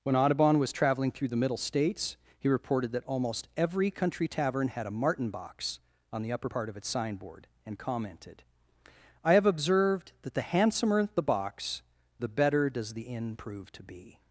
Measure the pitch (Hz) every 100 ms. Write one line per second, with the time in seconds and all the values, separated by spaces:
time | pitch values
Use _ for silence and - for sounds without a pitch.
0 | 139 131 139 143 151 151 131 - 143 127
1 | 135 - 135 117 131 117 - 143 156 214
2 | - - _ _ 139 135 - 131 123 120
3 | - 135 123 110 - - 165 190 196 -
4 | 175 - 160 - 139 131 131 123 104 107
5 | 139 170 117 95 85 - - - _ _
6 | _ 110 113 120 120 123 110 101 - 127
7 | 113 98 95 82 - _ - 104 - 123
8 | 107 85 - 82 _ _ _ _ - -
9 | - _ 160 190 202 160 147 190 196 190
10 | - _ 135 - - 175 220 - 220 208
11 | 208 - 143 104 98 - - - _ _
12 | _ _ 120 107 143 147 143 123 107 113
13 | 117 120 113 107 113 101 92 - 92 90
14 | 107 - _